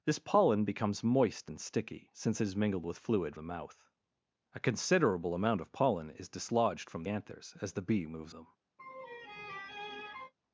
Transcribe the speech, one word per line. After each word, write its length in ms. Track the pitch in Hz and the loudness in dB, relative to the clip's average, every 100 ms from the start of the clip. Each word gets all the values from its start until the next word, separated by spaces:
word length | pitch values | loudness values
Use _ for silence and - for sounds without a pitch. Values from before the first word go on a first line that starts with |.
This 140 | - 151 | 0 -2
pollen 480 | - 202 175 107 | 4 6 8 6
becomes 380 | 104 98 107 98 | 2 2 0 2
moist 480 | 113 131 117 - - | 2 4 4 0 -10
and 100 | 78 | -10
sticky, 500 | - 117 107 - - | -4 -4 -4 -12 -14
since 260 | - 117 104 | -4 -2 0
it 60 | |
is 100 | 104 | 0
mingled 300 | 95 104 95 | 2 0 0
with 120 | 85 80 | -4 -6
fluid 380 | - 107 78 76 | 0 2 2 -6
the 60 | |
mouth. 480 | 80 87 73 - _ _ _ _ _ _ _ | -8 -8 -10 -16 _ _ _ _ _ _ _
A 60 | - | -2
considerable 760 | - 104 - 180 139 90 87 | -2 0 2 4 6 4 0
amount 260 | 87 107 104 | 2 2 2
of 120 | - | -2
pollen 400 | - 135 90 78 | 2 2 2 -4
is 160 | - - | -10 -10
dislodged 600 | 95 - 113 113 82 - | -10 0 4 4 0 -8
from 160 | 95 85 | -8 -4
anthers 480 | 104 - - - - | -4 -6 -16 -16 -8
as 120 | 101 | -6
the 80 | - | -6
bee 240 | 90 110 | 0 0
moves 300 | 78 80 78 | 0 -8 -10
them. 180 | 80 82 _ _ _ - 523 508 480 453 415 415 392 403 415 415 415 427 480 523 _ _ | -14 -18 _ _ _ -16 -14 -14 -14 -14 -14 -12 -12 -12 -12 -12 -12 -12 -14 -16 _ _